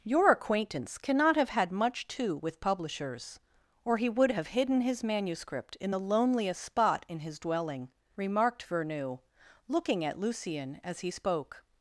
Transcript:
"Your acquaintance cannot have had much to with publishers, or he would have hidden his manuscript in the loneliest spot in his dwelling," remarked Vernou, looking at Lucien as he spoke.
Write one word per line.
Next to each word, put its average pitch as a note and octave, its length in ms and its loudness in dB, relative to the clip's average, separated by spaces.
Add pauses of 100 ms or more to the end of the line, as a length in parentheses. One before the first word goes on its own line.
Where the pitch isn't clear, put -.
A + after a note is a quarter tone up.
"Your D#4+ 280 6
acquaintance G#3+ 640 0
cannot D4+ 380 4
have D4 140 4
had F#3+ 220 2
much A3 360 -2
to G3+ 300 -2
with D#3 260 -6
publishers, D#3 800 -4 (420)
or A#3 140 2
he A#3+ 120 0
would A#3+ 220 4
have E3 160 -2
hidden C4 320 2
his B3 240 0
manuscript G3 800 -4
in G3 100 -2
the F#3+ 100 -2
loneliest G#3+ 640 2
spot G#3 460 2
in E3 120 -8
his D#3 180 -10
dwelling," D#3+ 520 -4 (240)
remarked G#3+ 540 0
Vernou, D3+ 520 -2 (460)
looking B3+ 380 0
at D3 140 -4
Lucien D#3+ 640 -4
as F3 160 -8
he F3+ 100 -6
spoke. F3 540 -4 (180)